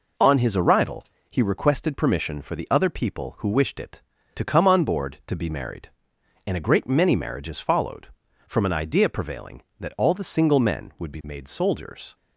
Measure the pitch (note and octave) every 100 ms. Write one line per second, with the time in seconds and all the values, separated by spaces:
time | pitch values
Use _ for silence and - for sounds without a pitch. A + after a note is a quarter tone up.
0 | _ _ C#3 C#3 A#2+ F#2+ F#2 G3+ A2+ A1
1 | _ _ _ - G2+ F#2+ D3 C#3+ D#3+ C#3+
2 | C#3+ F2 - D2 D2 D#2 - C#3+ F3+ -
3 | G#2 - C2+ - G#2 A2+ C3+ - C#2 -
4 | _ _ _ - G#2+ D3+ G3 F#3 B2 D#2
5 | C#2 C2+ - E2+ E2 D2+ A#1 G1+ - _
6 | _ _ _ _ - F2 D#2 D#3 - C3+
7 | F3+ G#2 A#1 B1 D2 - - E3 G2+ G1+
8 | - - _ _ _ B2 F#2+ D#2+ D#2+ F3
9 | G#3 - D2+ B1+ G1+ G#1 _ _ E2+ -
10 | A#2+ F#3 G3 - D#3+ C#3+ A2+ B1 G#1 _
11 | E2 D2+ D2 C#2+ C2+ - F#3+ C3 - -
12 | - - _